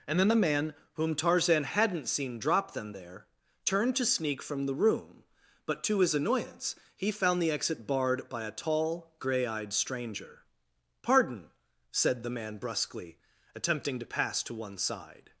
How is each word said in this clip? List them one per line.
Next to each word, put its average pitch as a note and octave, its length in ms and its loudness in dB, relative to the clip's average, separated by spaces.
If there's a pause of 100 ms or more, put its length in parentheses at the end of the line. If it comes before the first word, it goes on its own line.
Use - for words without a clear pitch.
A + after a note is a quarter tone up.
And D#3 120 2
then F#3+ 80 6
the A3+ 80 6
man D3+ 380 2 (200)
whom D#3+ 220 0
Tarzan E3 480 4
hadn't F3+ 460 0
seen B2 300 -4
drop D#3+ 340 0
them G#2+ 180 -4
there F2+ 360 -12 (380)
turned A3+ 300 2
to C4 100 0
sneak D3 360 0
from C#3 240 -4
the C3+ 80 -2
room, C3+ 500 0 (420)
but D3+ 200 -4
to G#3 140 2
his E3+ 160 4
annoyance D3+ 600 0 (220)
he G#3 140 0
found F3+ 300 2
the D#3+ 100 2
exit D3 360 -2
barred C3 400 0
by A#2 160 -4
a G#2+ 80 -6
tall, D#3+ 680 -2
gray B2+ 260 2
eyed G#2+ 280 -4
stranger. A#2+ 680 -4 (580)
"Pardon," D#3+ 500 2 (400)
said B2+ 320 2
the A#2+ 60 -2
man A2 280 -4
brusquely, G#2 600 -6 (380)
attempting C#3+ 440 -2
to A#2 60 -6
pass B2 380 -4
to - 100 -8
one G#2+ 240 -8
side. E2+ 520 -6 (120)